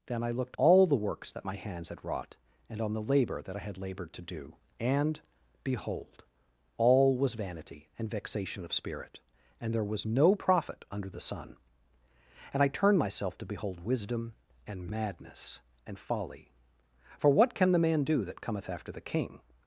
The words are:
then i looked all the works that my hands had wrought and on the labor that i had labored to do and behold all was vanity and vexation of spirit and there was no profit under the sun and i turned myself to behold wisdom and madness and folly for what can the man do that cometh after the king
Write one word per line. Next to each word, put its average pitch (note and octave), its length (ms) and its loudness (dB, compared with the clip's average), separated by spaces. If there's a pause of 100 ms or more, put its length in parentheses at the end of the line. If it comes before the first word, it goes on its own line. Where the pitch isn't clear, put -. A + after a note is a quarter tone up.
then A#2 160 -2
i A#2+ 80 -2
looked A#2+ 260 -4
all F3+ 300 8
the D#3 80 4
works G#2 380 -2
that - 120 -10
my G2 100 -4
hands F2 360 -8
had - 140 -10
wrought D2 320 -6 (340)
and A2 120 -6
on G#2+ 120 -2
the A2 80 -2
labor A2+ 400 0
that F#2 140 -8
i G2 40 -6
had F#2 180 -8
labored F#2 360 -8
to F2 100 -12
do D2+ 320 -10 (240)
and C#3+ 420 0 (420)
behold G#2+ 600 -6 (540)
all C3 380 6
was B2 200 0
vanity F2 600 -10
and A2 140 -4
vexation G2 560 -4
of - 80 -6
spirit - 460 -8 (420)
and A2+ 140 -2
there A2 80 0
was G#2+ 220 -4
no C#3 280 6
profit - 560 0
under G2 200 -6
the F2+ 100 -10
sun - 380 -6 (920)
and C#3 120 4
i C#3 60 4
turned G3+ 280 4
myself G2+ 400 0
to G2+ 80 -8
behold F#2 400 -6
wisdom A#2 480 -2 (320)
and F#2 240 -8
madness - 720 -6 (240)
and G2+ 140 -10
folly D#2+ 520 -6 (680)
for D3 100 6
what G3 240 6
can F#3 180 2
the F3 80 4
man D#3+ 240 4
do C3 220 2
that E2+ 160 -10
cometh G#2 260 -4
after F2 240 -8
the - 100 -10
king - 400 -4 (240)